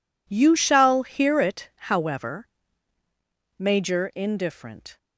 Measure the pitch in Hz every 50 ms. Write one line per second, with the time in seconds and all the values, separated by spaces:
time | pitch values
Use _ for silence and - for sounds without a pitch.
0 | _ _ _ _ _ _ 202 214 269 311 330 - - - 294 269 269 262 254 262
1 | 254 - - - 277 277 302 302 208 180 - - - _ _ _ - - 214 180
2 | 156 160 143 127 - 120 139 196 240 _ _ _ _ _ _ _ _ _ _ _
3 | _ _ _ _ _ _ _ _ _ _ _ _ 185 202 202 202 180 185 180 175
4 | 185 196 _ 185 196 208 214 190 185 160 - - - 117 110 - _ - - _
5 | _ _ _